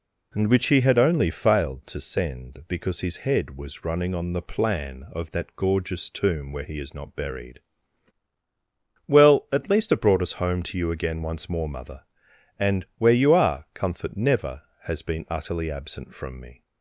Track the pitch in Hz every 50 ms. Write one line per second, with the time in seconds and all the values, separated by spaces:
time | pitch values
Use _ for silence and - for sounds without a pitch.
0 | _ _ _ _ _ _ - 104 107 104 123 123 - - 143 135 123 131 123 117
1 | 123 156 175 156 104 82 - - - 110 107 104 82 69 67 65 _ - - 76
2 | - - - 101 90 76 65 62 64 62 67 69 76 _ 92 87 - 95 85 -
3 | - 90 - - - 131 139 110 76 69 67 67 71 71 - - - 82 82 87
4 | 90 92 92 87 85 87 87 87 - - - - 110 113 101 78 71 67 65 65
5 | 67 - - 85 85 - - 87 82 _ _ - 95 95 98 98 90 - 92 85
6 | - - - - - 98 85 76 69 69 71 71 67 - 78 73 69 67 - 73
7 | 71 69 _ - 73 69 65 64 62 62 62 - _ _ _ _ _ _ _ _
8 | _ _ _ _ _ _ _ _ _ _ _ _ _ _ _ _ _ _ _ _
9 | _ - 143 147 147 147 143 117 - _ - 143 - - 196 220 214 - - 110
10 | - 107 95 90 90 - - - 90 90 90 90 87 - - 90 85 82 85 80
11 | 87 82 80 80 80 80 82 80 - - 87 82 80 76 71 64 62 - 67 65
12 | _ _ _ _ _ _ _ _ _ _ _ - 101 101 98 95 - _ _ _
13 | 113 117 120 123 135 143 160 180 147 92 71 65 - _ _ - - 92 87 -
14 | - - - - 113 139 135 110 - 67 64 67 _ _ _ _ _ - 82 -
15 | - - 80 82 - _ 82 78 - - 90 82 82 80 73 69 71 - - -
16 | 64 - - - - 67 65 64 62 60 60 _ _ _ _ _